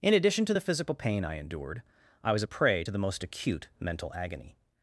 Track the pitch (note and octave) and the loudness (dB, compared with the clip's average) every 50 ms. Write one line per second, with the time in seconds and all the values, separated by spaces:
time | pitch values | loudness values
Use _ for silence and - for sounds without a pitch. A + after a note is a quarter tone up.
0 | - G3+ G#3+ G3 E3+ G3+ G3 A3 A3 G#3 G#3 G3 - - E3+ D3 E3 - D3 - | 6 6 4 6 6 4 4 4 2 2 2 2 2 0 0 0 0 -4 -4 0
1 | - A#2 G#2 G#2 F#2 D#2 D#2 D2+ D2 D2+ E2+ D2+ C#2 C#2 D#2+ A#2+ - _ _ _ | 0 0 2 2 0 -2 -4 -6 -6 -6 -6 -6 -6 -6 -8 -8 -10 _ _ _
2 | _ _ _ _ - A2+ G#2+ G#2+ G#2+ - - - D#3 B2+ G2 E2+ E2+ - G2 G2+ | _ _ _ _ 0 0 2 2 0 -4 0 2 4 4 4 4 0 -2 -2 0
3 | G2 G2 G2 - F#2 - - - - B2+ F2+ D2+ - - _ _ E2+ F2 E2+ E2 | 0 0 -2 -4 -8 -8 -8 -2 0 0 0 0 -4 -12 _ _ -4 -4 -4 -4
4 | E2+ D#2 - F2 F2+ F2 E2+ C2+ A#1 - - _ _ _ _ _ | -6 -8 -6 -6 -6 -6 -8 -10 -12 -18 -20 _ _ _ _ _